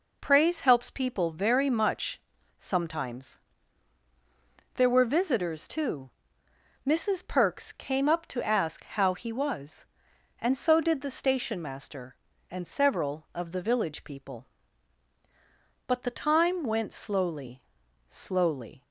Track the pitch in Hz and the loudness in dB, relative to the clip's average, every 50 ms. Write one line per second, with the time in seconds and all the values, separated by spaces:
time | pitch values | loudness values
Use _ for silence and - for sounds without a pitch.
0 | _ _ _ _ - - 277 285 311 339 349 - - 269 247 240 - - _ - | _ _ _ _ 2 4 4 6 6 4 0 2 6 6 6 6 4 -8 _ -4
1 | 262 254 - - 175 165 160 156 190 220 240 262 277 285 247 220 220 185 - - | -4 -2 0 0 0 0 0 0 0 2 2 2 2 0 0 2 2 0 0 -2
2 | - - - - _ _ _ _ _ _ _ _ - - - 175 170 160 - 156 | -6 -8 -8 -10 _ _ _ _ _ _ _ _ -6 -2 0 0 0 -2 -4 -6
3 | 135 123 120 127 135 - - _ _ _ _ _ _ _ _ _ _ _ _ _ | -6 -6 -8 -12 -14 -16 -20 _ _ _ _ _ _ _ _ _ _ _ _ _
4 | _ _ _ _ _ _ _ _ _ _ _ - _ _ _ - 254 247 240 254 | _ _ _ _ _ _ _ _ _ _ _ -20 _ _ _ 2 2 4 6 4
5 | 254 226 254 330 381 370 294 196 180 170 160 156 - - - 320 311 262 170 139 | 4 4 2 0 2 2 0 0 0 -2 -4 -4 -8 -6 -4 -2 -2 -2 -2 -4
6 | 131 131 _ _ _ _ _ _ _ _ _ _ _ _ _ _ _ 269 311 330 | -8 -14 _ _ _ _ _ _ _ _ _ _ _ _ _ _ _ 2 2 2
7 | - - 392 349 - - - 277 220 185 - - - - - - - - 262 269 | 2 0 -2 -2 -4 -2 2 2 2 2 0 -4 -14 -14 -14 -16 -6 -4 -2 0
8 | 277 294 320 339 - _ - 254 - 214 214 202 170 160 - - - - - 214 | 2 2 2 0 0 _ -6 -4 -2 0 0 2 0 -2 -4 -10 -16 -8 -2 2
9 | 196 185 185 - - 226 220 240 285 294 208 143 139 147 - - - _ _ _ | 2 2 2 0 -6 -6 -4 -2 -2 -2 -4 -6 -8 -14 -16 -20 -20 _ _ _
10 | _ _ _ _ _ _ _ _ - 240 262 - - - 311 330 302 330 320 269 | _ _ _ _ _ _ _ _ 0 0 0 2 4 4 4 4 4 2 0 0
11 | 277 277 - - - 269 269 254 - - 214 175 165 143 135 135 - - - 135 | -2 -6 -6 -2 0 0 0 0 -2 -4 -4 -4 -4 -6 -8 -8 -10 -10 -10 -10
12 | 123 131 - _ _ _ _ _ _ _ 180 185 175 - - - 285 285 - 175 | -10 -12 -16 _ _ _ _ _ _ _ -8 -8 -8 -6 0 2 2 2 4 2
13 | 151 139 147 156 _ _ _ 170 175 170 165 185 175 208 247 247 202 160 147 - | -2 -2 -2 -6 _ _ _ -6 -6 -4 -4 -4 0 0 0 0 0 -2 -4 -8
14 | - - 139 139 _ - 131 117 135 _ _ _ _ _ _ _ _ _ _ _ | -10 -10 -12 -10 _ -10 -10 -10 -12 _ _ _ _ _ _ _ _ _ _ _
15 | _ _ _ _ _ _ _ _ _ _ _ _ _ _ _ _ _ - 254 - | _ _ _ _ _ _ _ _ _ _ _ _ _ _ _ _ _ -2 -2 -2
16 | - 247 240 - - 302 302 320 339 349 370 359 311 226 214 220 220 - - - | -2 -6 -6 -2 0 2 4 4 4 2 0 -2 -2 -2 -2 -2 -2 -4 -8 -12
17 | - - 202 190 185 175 160 147 135 113 123 - _ _ _ _ _ _ _ _ | -6 -2 0 0 0 0 -2 -4 -8 -10 -12 -16 _ _ _ _ _ _ _ _
18 | _ _ - - - - 190 185 180 170 151 131 120 101 - 127 _ _ | _ _ -14 -14 -8 -2 0 2 2 2 0 -2 -8 -12 -14 -18 _ _